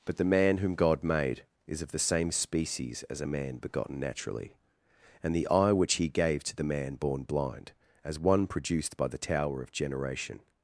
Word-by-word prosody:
But -, -, -4 dB
the -, -, +2 dB
man 95 Hz, +1 st, +6 dB
whom 95 Hz, -2 st, -1 dB
God 80 Hz, -1 st, +4 dB
made, 80 Hz, -5 st, 0 dB, 0.2 s
is -, -, -6 dB
of -, -, -8 dB
the -, -, -4 dB
same 85 Hz, 0 st, +3 dB
species 75 Hz, -7 st, -1 dB
as 75 Hz, -, -8 dB
a 75 Hz, -, -3 dB
man 70 Hz, -3 st, -4 dB
begotten 70 Hz, +2 st, -6 dB
naturally; 70 Hz, -, -6 dB, 0.7 s
and 80 Hz, +1 st, -1 dB
the 85 Hz, -, +1 dB
eye 100 Hz, +2 st, +6 dB
which 90 Hz, -3 st, +5 dB
He 85 Hz, -, +1 dB
gave 80 Hz, -2 st, +1 dB
to -, -, -3 dB
the 80 Hz, -, -3 dB
man 70 Hz, -2 st, -2 dB
born 70 Hz, 0 st, -2 dB
blind, 70 Hz, -2 st, -4 dB, 0.3 s
as 75 Hz, +1 st, -6 dB
one 95 Hz, +4 st, +4 dB
produced 85 Hz, -3 st, -2 dB
by -, -, +1 dB
the -, -, -8 dB
tower 70 Hz, -3 st, -1 dB
of 60 Hz, -, -12 dB
generation. 65 Hz, -2 st, -4 dB
75 Hz, 200 wpm, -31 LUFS, 70-85 Hz, 0.7 s, man